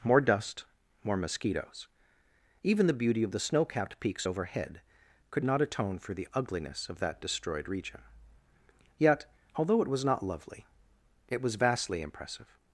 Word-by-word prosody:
More 125 +4 +8
dust, 105 -6 +2 0.4
more 100 -2 0
mosquitoes. 90 -4 -3 0.8
Even 205 0 +5
the 165 - +5
beauty 120 -3 +2
of 110 - 0
the - - -2
snow - - +3
capped - - -5
peaks - - -2
overhead 95 -1 -4 0.5
could 145 -3 -1
not 135 +2 +3
atone 100 -10 0
for 100 - -8
the 95 -1 -7
ugliness 90 - -3
of - - -10
that - - -3
destroyed 75 +3 -3
region. 95 -9 -6 1.0
Yet, 150 -1 +6 0.3
although 215 +9 +5
it - - -1
was 135 0 0
not 130 -6 +3
lovely, 90 -6 -7 0.6
it 120 - -2
was 125 -4 0
vastly 120 -7 +2
impressive. 75 -1 -11
120 Hz, 155 wpm, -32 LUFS, 95-135 Hz, 1.0 s, More